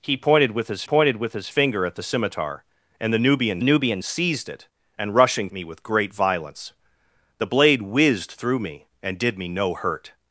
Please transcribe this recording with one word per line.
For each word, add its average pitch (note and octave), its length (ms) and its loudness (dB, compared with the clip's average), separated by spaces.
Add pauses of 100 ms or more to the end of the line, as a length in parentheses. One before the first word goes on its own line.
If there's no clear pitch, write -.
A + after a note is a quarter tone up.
'He C#3 160 -2
pointed D3 340 4
with A2 160 -4
his G2+ 160 -8
pointed D3 340 2
with A2+ 160 -4
his G2+ 160 -8
finger A#2+ 380 0
at F2 100 -6
the F2+ 80 -10
scimitar, F2 600 -4 (360)
and A2+ 140 -2
the A2 60 2
Nubian A#2+ 440 2
Nubian B2+ 400 2
seized E3 480 -4
it, - 180 -14 (300)
and G#2 180 -6
rushing A#2+ 360 4
me F#2 140 -10
with D#2+ 180 -14
great G#2+ 300 0
violence. F2+ 600 -2 (680)
The G#2+ 80 -2
blade C3 360 4
whizzed A2+ 480 0
through B2 300 -4
me, D2+ 260 -10 (160)
and F#2+ 160 -6
did A#2 180 -2
me F2+ 120 -6
no F2+ 260 -2
hurt. - 380 -6 (180)